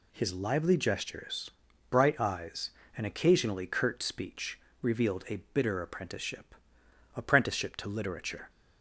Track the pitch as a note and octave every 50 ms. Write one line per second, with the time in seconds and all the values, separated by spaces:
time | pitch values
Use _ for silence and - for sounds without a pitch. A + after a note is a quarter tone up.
0 | _ _ _ - A#2 G2 F#2 F#2 G2 G#2+ C3 D#3 D#3 F3 F#3 D3+ - A2+ G2 F#2
1 | - - - - - - - - - - _ _ _ _ _ _ _ _ - B2+
2 | C3+ D3 D3 - A#2 G2+ F#2 F2 E2+ E2 - - - - _ - - - - -
3 | A2 G2+ - - - E3 F#3 - - A2 G2 F#2 F#2 F#2+ - - - A#2+ - -
4 | - - - - G2 - - - - - - - _ _ _ _ - A#2+ A2+ A#2
5 | A#2+ G#2 F#2 F#2 - - G#2+ F#2+ - _ _ C#3+ B2 A2 G2 F2+ E2+ - - -
6 | G2 - - G2+ - - - - - _ - - _ _ _ _ _ - _ -
7 | - _ - B2 A#2 - - C#3 C3 G#2+ - - - F#2 - - - G#2 G2+ A2
8 | G#2 G2 F2 D#2 - - - - - - _ _ _ _ _ _